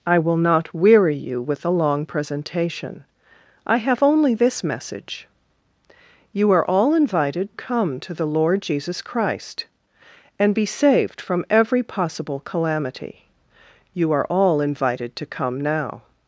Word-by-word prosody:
I 175 0 +4
will 165 0 +2
not 165 -1 +2
weary 190 -2 +6
you 125 -3 -6
with 145 +1 -4
a 170 - -1
long 150 -4 +1
presentation; 155 +3 -5 0.6
I 225 - +4
have 245 +1 0
only 290 -2 +5
this 240 +2 +1
message: - - -7 1.0
you 210 0 +1
are 180 -4 +5
all 205 - +3
invited 190 - 0
come 220 - -3
to 175 - -10
the 160 -1 -3
Lord 160 +5 +1
Jesus 170 0 -4
Christ, 235 -2 -4 0.7
and 205 0 +3
be 215 -1 0
saved 280 +4 +2
from 175 -2 -3
every 225 +3 +3
possible 160 - -5
calamity; 155 -6 -5 0.7
you 165 -3 0
are 140 - +1
all 180 -4 +2
invited 130 -4 -2
to 150 - -7
come 130 -2 -5
now. 150 0 -3
170 Hz, 140 wpm, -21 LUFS, 150-210 Hz, 1.0 s, weary